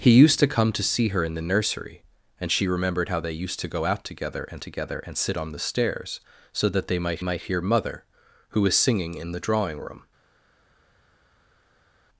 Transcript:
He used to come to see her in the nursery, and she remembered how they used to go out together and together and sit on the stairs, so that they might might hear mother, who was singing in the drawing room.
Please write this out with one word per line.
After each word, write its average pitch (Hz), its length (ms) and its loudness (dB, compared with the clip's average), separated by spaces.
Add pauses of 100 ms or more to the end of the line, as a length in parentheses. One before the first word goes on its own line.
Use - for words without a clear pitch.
He - 80 8
used 131 300 10
to 143 80 4
come 113 240 2
to - 100 -6
see - 280 0
her 95 140 0
in 82 120 -4
the 80 80 -4
nursery, - 580 -2 (380)
and 92 120 -4
she - 160 0
remembered 90 420 0
how 87 120 -2
they 82 140 -4
used 87 260 -6
to - 80 -6
go 82 160 -4
out 95 220 -2
together 73 440 -6
and 80 140 -12
together 73 420 -8
and 78 140 -8
sit - 180 -2
on 80 160 -6
the 73 60 -10
stairs, - 640 -4 (320)
so - 180 0
that 92 160 0
they 90 140 0
might 85 220 -2
might 90 220 -2
hear 90 200 -2
mother, 90 400 0 (480)
who 107 120 2
was 98 140 4
singing 90 380 0
in 82 160 -8
the 87 160 -6
drawing 101 320 0
room. - 280 -12 (2250)